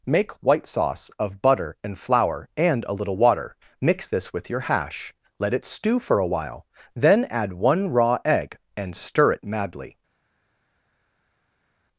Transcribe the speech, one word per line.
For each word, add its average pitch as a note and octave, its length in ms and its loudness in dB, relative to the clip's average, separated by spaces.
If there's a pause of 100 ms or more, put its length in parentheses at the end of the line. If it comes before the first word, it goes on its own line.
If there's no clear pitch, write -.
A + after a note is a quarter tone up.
Make F3 240 2 (120)
white D3 220 4
sauce C#2+ 540 -2
of G2 240 -4
butter F#2+ 400 2
and G2+ 120 -6
flour F2 600 0
and D3+ 300 0
a G#2 80 -4
little G2 240 -4
water, G2 400 2 (240)
mix F3 260 0
this - 240 -4
with - 180 -8
your B2 120 -4
hash, G#2 520 -4 (280)
let G#2 160 0
it A#2+ 100 -4
stew A#3 320 -2
for A2 220 2
a F#2 80 0
while, D#2 400 -6 (280)
then F3 360 4
add G#2+ 220 -4
one D3+ 360 0
raw A#2+ 340 2
egg G#2 360 -2 (160)
and F#2 200 -6
stir - 360 2
it - 160 -2
madly. F#2+ 520 -8 (2000)